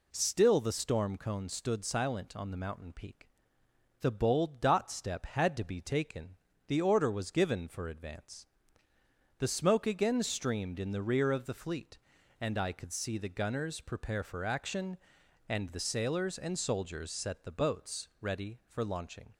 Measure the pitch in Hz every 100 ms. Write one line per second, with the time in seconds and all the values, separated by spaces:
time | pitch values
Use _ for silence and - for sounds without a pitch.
0 | _ - - - 226 180 113 - - 117
1 | 101 98 117 101 95 - 127 110 98 120
2 | 135 113 - 104 101 90 95 101 92 -
3 | 95 - - _ _ _ _ _ _ _
4 | 135 104 113 135 165 135 135 180 - -
5 | 101 85 - 139 175 139 87 90 - 143
6 | 160 87 87 92 _ _ _ 147 180 214
7 | 139 101 95 156 180 101 82 - 82 78
8 | 80 78 - - - _ _ _ _ _
9 | _ _ _ _ 131 - 165 214 220 185
10 | 208 247 220 - 131 110 92 90 98 101
11 | 101 131 139 135 123 - 160 165 - -
12 | _ _ _ _ 113 107 92 90 90 -
13 | - 110 98 92 104 131 160 156 - 117
14 | - 107 98 90 98 131 - 190 185 180
15 | - - _ _ - 107 92 90 - 117
16 | 117 170 185 - 165 180 - 101 87 82
17 | 80 - 101 90 - 78 147 95 - -
18 | - _ 104 95 101 117 _ - 110 90
19 | 85 - -